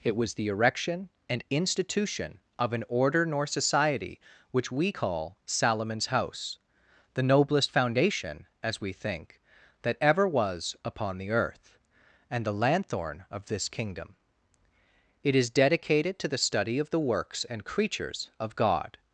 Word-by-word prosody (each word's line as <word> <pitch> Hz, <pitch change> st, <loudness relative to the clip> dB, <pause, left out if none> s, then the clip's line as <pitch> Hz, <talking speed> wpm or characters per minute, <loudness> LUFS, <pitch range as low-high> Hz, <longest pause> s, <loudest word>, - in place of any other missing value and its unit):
It 115 Hz, -, +1 dB
was 115 Hz, -5 st, -1 dB
the 110 Hz, -, -4 dB
erection 125 Hz, -, +1 dB, 0.2 s
and 120 Hz, -1 st, -2 dB
institution 185 Hz, +5 st, -1 dB, 0.2 s
of 120 Hz, -1 st, 0 dB
an 115 Hz, -1 st, -2 dB
Order 135 Hz, +7 st, +4 dB
nor 145 Hz, -3 st, -1 dB
Society, 145 Hz, -1 st, +1 dB, 0.3 s
which 125 Hz, -1 st, -1 dB
we 160 Hz, +10 st, +1 dB
call 85 Hz, -, -4 dB
Salomon's 110 Hz, -1 st, +1 dB
House; -, -, -2 dB, 0.6 s
the 130 Hz, -, +1 dB
noblest 140 Hz, 0 st, +5 dB
foundation 125 Hz, -, +1 dB, 0.2 s
(as 110 Hz, -2 st, -2 dB
we 100 Hz, -3 st, -6 dB
think) -, -, -8 dB, 0.4 s
that 120 Hz, -1 st, -1 dB
ever 155 Hz, +7 st, +6 dB
was 95 Hz, -, 0 dB
upon 100 Hz, -4 st, -5 dB
the 95 Hz, +3 st, -7 dB
earth; 115 Hz, -, -1 dB, 0.5 s
and 120 Hz, -2 st, -3 dB
the 105 Hz, -, -1 dB
lanthorn 100 Hz, -, 0 dB
of 100 Hz, 0 st, -11 dB
this 105 Hz, -6 st, -2 dB
kingdom. 105 Hz, -7 st, -8 dB, 1.1 s
It 140 Hz, -2 st, +2 dB
is 125 Hz, -3 st, +5 dB
dedicated 155 Hz, +6 st, +4 dB
to 170 Hz, -, -2 dB
the 135 Hz, -, -2 dB
study 120 Hz, +2 st, +2 dB
of 150 Hz, -, -3 dB
the 165 Hz, -, +2 dB
works 135 Hz, -7 st, -1 dB
and 115 Hz, -4 st, -10 dB
creatures 210 Hz, 0 st, -2 dB
of -, -, -6 dB
God. -, -, +1 dB
125 Hz, 145 wpm, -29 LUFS, 110-150 Hz, 1.1 s, ever